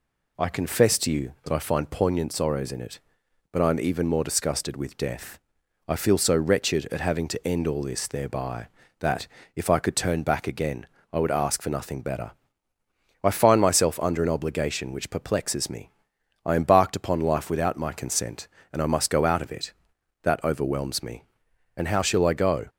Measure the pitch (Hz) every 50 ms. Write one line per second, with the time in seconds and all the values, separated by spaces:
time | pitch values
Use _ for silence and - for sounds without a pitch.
0 | _ _ _ _ _ _ _ - 87 87 - - 87 - - - 120 107 - -
1 | - 85 78 73 67 64 - _ _ - 80 78 - - 82 76 76 - - -
2 | 98 90 90 87 80 - - - 80 78 73 69 67 64 67 62 62 - - -
3 | _ _ _ _ _ _ _ _ _ _ - 85 87 82 82 78 62 87 87 85
4 | 87 82 82 80 80 - - - - 80 69 - - - 64 67 69 67 - -
5 | - 65 62 - - - - - _ _ _ _ _ _ _ _ _ - 80 -
6 | - 107 98 87 - - 85 82 80 80 101 - - - 85 78 - - - 76
7 | 82 90 82 85 82 78 - - _ 87 87 85 82 80 71 73 71 67 64 -
8 | - - - 71 69 65 - 65 65 65 62 58 - - _ _ - _ _ _
9 | - 78 67 - - - - - - _ _ - - - 87 80 - - - -
10 | - 90 85 82 78 80 76 71 - - 67 80 80 76 69 60 - _ _ _
11 | _ _ - 82 82 80 71 76 73 71 - - - 78 73 69 - - 71 67
12 | - 73 67 - 58 - - _ _ _ _ _ _ _ _ _ _ _ _ _
13 | _ _ _ _ - 98 - - - 113 113 110 101 92 87 - 92 82 - -
14 | 80 87 85 82 82 82 80 73 78 80 73 80 76 73 - - - 65 65 69
15 | - - - 82 _ - 104 92 - - - 71 - - 64 57 50 _ _ _
16 | _ _ _ _ _ _ _ _ _ - 85 85 82 78 95 95 95 - - 95
17 | - - 90 82 80 80 78 76 - - 82 78 85 87 - - 80 78 73 -
18 | - 64 - - - 58 - - - _ _ - - _ - 78 78 78 78 78
19 | - - - 76 78 82 85 85 73 - - - - - _ _ _ _ _ _
20 | _ _ _ _ - 85 78 - - 80 76 69 71 67 69 69 69 67 65 -
21 | - 60 58 58 _ _ _ _ _ _ _ _ _ _ _ - 85 80 101 98
22 | 92 - - 95 87 85 82 - 95 95 85 64 52 - _